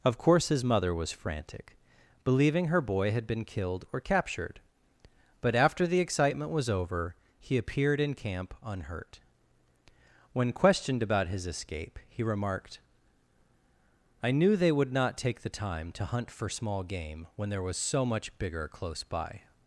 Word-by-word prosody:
Of 130 -3 +3
course 170 +2 +6
his 140 -5 +1
mother 100 -8 +3
was 80 -2 -3
frantic, 75 - -9 0.5
believing 150 +7 +4
her 180 +2 +4
boy 100 -3 0
had 115 0 -2
been 115 -1 -2
killed 90 -4 -5
or - - -3
captured; - - -1 0.8
but 120 -1 +2
after 155 +7 +6
the 180 +1 +3
excitement 150 -3 +2
was 145 -7 0
over, 90 -2 -2 0.3
he 130 - 0
appeared 145 +4 +1
in 145 -1 +1
camp 95 -4 -7
unhurt. 95 -8 -10 1.1
When 125 -1 +1
questioned 185 -11 +4
about 100 -4 +2
his 90 -1 -5
escape, 85 - -8
he 120 - -5
remarked: 100 -4 -3 1.4
"I 120 - +3
knew 180 +10 +6
they 175 -4 +5
would 140 -3 +2
not 130 -2 +1
take 125 -4 -2
the - - -5
time 85 -5 -6
to 100 - -5
hunt 120 +1 -4
for - - -6
small 100 -5 -4
game 80 -4 -9
when 105 -1 -5
there 100 -2 -3
was 90 0 -4
so 135 -4 +2
much 110 -3 -3
bigger 85 -6 -5
close - - -7
by." - - -7
115 Hz, 160 wpm, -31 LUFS, 95-140 Hz, 1.4 s, course